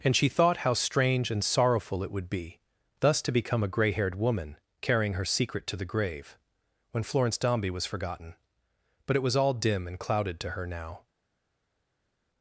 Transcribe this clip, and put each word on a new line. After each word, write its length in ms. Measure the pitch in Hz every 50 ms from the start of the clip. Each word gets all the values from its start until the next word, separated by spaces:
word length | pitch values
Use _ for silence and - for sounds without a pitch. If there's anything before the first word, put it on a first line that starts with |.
| -
And 120 | 139 123
she 140 | - 135 131
thought 280 | - - 170 170 175
how 160 | - - 131 120
strange 560 | - - - - 143 127 131 131 127 123 -
and 140 | 113 104 98
sorrowful 600 | - - 135 123 123 120 113 - - - 90 95
it 80 | -
would 180 | - 98 90 90
be, 300 | 104 92 85 80 - _ _ _ _ _ _ _ _ _
thus 200 | - 143 156 - -
to 100 | - 120
become 300 | 123 107 - 123 117 104
a 100 | 95 90
grey 180 | 113 110 107
haired 240 | 92 110 101 95 92
woman, 420 | 95 110 123 117 95 78 76 73 _ _ _ _ _
carrying 340 | - - 123 113 107 104 95
her 100 | 95 95
secret 420 | - - - 127 - - 101 -
to 100 | - -
the 80 | 92 98
grave, 520 | 90 - 110 107 92 80 71 69 - - _ _ _ _ _ _ _ _ _ _ _
when 120 | - 117 107
Florence 340 | - - 139 127 117 104
Dombey 340 | - - 123 123 117 101 95
was 140 | 90 90 -
forgotten. 500 | - - 92 90 87 87 - 82 82 - _ _ _ _ _ _ _ _ _ _ _ _ _ _
But 100 | - 131
it 60 | 139 131
was 120 | 127 117
all 180 | 135 135 139 131
dim 340 | 113 104 113 104 95 90
and 120 | 85 90 -
clouded 400 | - - 113 107 101 95 85 82
to 100 | - 90
her 160 | 85 - 90
now. 340 | 87 87 85 80 80 85 - _ _ _ _ _ _ _ _ _ _ _ _ _ _ _ _ _ _ _ _ _ _ _ _ _ _ _ _